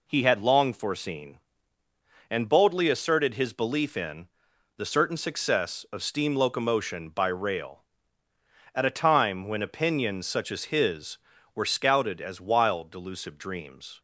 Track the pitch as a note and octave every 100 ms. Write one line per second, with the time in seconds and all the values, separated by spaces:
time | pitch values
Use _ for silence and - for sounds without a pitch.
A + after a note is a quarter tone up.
0 | _ D3 B2+ A2+ A2+ C3+ C#3 A#2 G#2 F#2
1 | - D#2 D2 C2+ _ _ _ _ _ _
2 | _ _ _ A#2 A2 D#3 G3+ F3+ E3+ B2+
3 | - D#3+ C#3+ C3 B2+ G#2+ A#2 D3 D3 -
4 | E2 D2+ F2 _ _ _ _ - G#2 C#3+
5 | D#3+ E3 E3+ - - G#2+ F2 - - G2+
6 | - D3 D3 C3+ C3 B2 A#2 A2+ - F2+
7 | D#2+ D#2+ F#2+ F2+ G2+ F#2 C2+ C#2+ _ _
8 | _ _ _ _ _ _ - C3 C3 -
9 | D#3+ D3+ A2 F#2 G2 G#2+ G#2 - D#3+ D3+
10 | A2+ F#2+ F2+ B2 - G2 - D#3 A2+ D#2+
11 | D2+ - _ _ _ - G#2 - C3+ C#3
12 | A#2 F2 F2+ F2+ F#2 A2+ A2+ F2 D#2+ F2+
13 | F2+ F#2 - D2 F#2+ F2+ C#2+ C2 - -